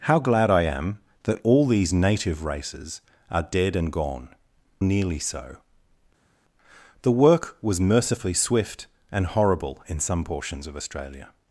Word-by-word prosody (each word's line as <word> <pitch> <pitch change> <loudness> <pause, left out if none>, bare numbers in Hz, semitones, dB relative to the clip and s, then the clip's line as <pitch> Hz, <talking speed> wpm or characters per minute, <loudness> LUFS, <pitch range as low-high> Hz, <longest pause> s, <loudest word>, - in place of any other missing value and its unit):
How 155 +1 +5
glad 115 -7 +3
I 85 -3 +5
am 80 +6 -4 0.3
that 110 - -1
all 135 +6 +6
these 100 -7 +2
native 95 -3 +1
races 75 +1 -8 0.3
are 85 0 -1
dead 95 +4 -1
and 85 -3 -1
gone, 70 -5 -5 0.5
nearly 95 -5 0
so. - - -6 1.4
The 125 - +4
work 150 +7 +5
was 105 -5 -1
mercifully 115 +1 +2
swift 110 +4 0 0.3
and 95 -3 -1
horrible 95 -3 0
in 75 - -7
some 85 +2 -1
portions 70 +3 -8
of 75 -2 -12
Australia. 70 -1 -11
95 Hz, 140 wpm, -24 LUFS, 80-110 Hz, 1.4 s, all